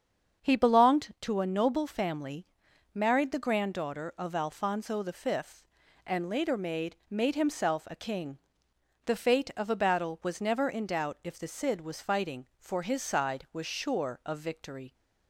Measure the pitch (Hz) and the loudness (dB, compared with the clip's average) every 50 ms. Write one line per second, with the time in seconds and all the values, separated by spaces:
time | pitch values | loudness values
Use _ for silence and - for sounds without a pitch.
0 | _ _ _ _ _ _ _ _ _ - 269 214 - 240 226 226 240 254 277 294 | _ _ _ _ _ _ _ _ _ 2 4 6 6 8 8 10 10 10 8 4
1 | - - - _ - - 214 196 190 185 185 202 220 262 240 311 302 285 - - | 2 -2 -14 _ -6 -2 -2 0 0 0 2 2 2 2 2 2 -2 -2 -2 -2
2 | 202 170 156 151 143 135 143 160 180 _ _ _ _ _ _ _ _ _ _ 202 | -2 -2 -2 -4 -6 -8 -10 -10 -12 _ _ _ _ _ _ _ _ _ _ 0
3 | 208 226 247 269 294 269 311 277 - 254 220 208 202 196 185 185 156 143 143 147 | 2 4 4 4 4 2 -2 -2 0 0 2 2 0 0 -2 -4 -4 -4 -4 -6
4 | 156 170 - - 180 170 170 165 151 156 - - - 202 202 214 208 - 220 208 | -8 -8 -8 -6 -8 -2 -2 -2 -2 -2 -2 -2 -2 0 0 -2 -4 -4 -4 -4
5 | 202 180 170 - - 262 202 135 151 - - - _ _ _ _ _ _ _ _ | -4 -4 -8 -4 -2 -2 -2 -2 -2 -8 -18 -20 _ _ _ _ _ _ _ _
6 | _ - 185 180 175 175 208 269 330 320 262 214 185 170 165 160 160 170 - _ | _ -4 -2 -2 -2 -2 -2 -2 0 0 0 -2 -2 -2 -2 -2 -4 -4 -6 _
7 | _ _ 202 214 226 277 277 285 311 294 - - 202 170 160 156 - - 165 _ | _ _ -2 0 0 0 2 2 0 0 0 0 0 0 0 0 -4 -10 -14 _
8 | - 220 214 185 160 139 139 - _ _ _ _ _ _ _ _ _ _ _ _ | -6 -6 -4 -4 -6 -6 -10 -14 _ _ _ _ _ _ _ _ _ _ _ _
9 | _ - 233 - - 247 240 269 269 - - - 208 208 226 196 202 190 180 175 | _ -2 -2 2 4 4 4 4 2 -2 -6 -6 -2 -2 0 2 4 4 4 2
10 | 175 165 160 - - 180 170 - 208 214 233 240 277 - - 226 220 185 180 160 | 0 -4 -6 -4 -4 -4 -4 -2 0 0 2 2 0 -2 -2 -4 -4 -2 -2 -2
11 | 151 147 - _ - 175 - - 170 160 - - 294 277 220 165 156 160 156 - | 0 -2 -4 _ -10 -12 -8 -8 -10 -10 -8 -2 -2 -2 -2 -2 -4 -10 -10 -8
12 | - - 202 202 196 165 135 127 127 _ _ _ - - 196 180 165 196 262 262 | -2 -2 0 0 0 -2 -6 -10 -12 _ _ _ -8 -4 -4 -4 -2 -2 -4 -4
13 | - - - 151 139 135 135 135 - _ - 165 160 - - - - - 262 190 | -4 -2 0 0 0 0 -2 -6 -10 _ -10 -8 -8 -6 -8 -6 -2 -2 0 0
14 | 147 127 123 - _ - 156 151 151 165 156 _ - - 135 135 131 131 _ _ | 0 -2 -4 -8 _ -8 -8 -6 -6 -8 -8 _ -12 -14 -12 -12 -14 -16 _ _
15 | _ _ _ _ _ | _ _ _ _ _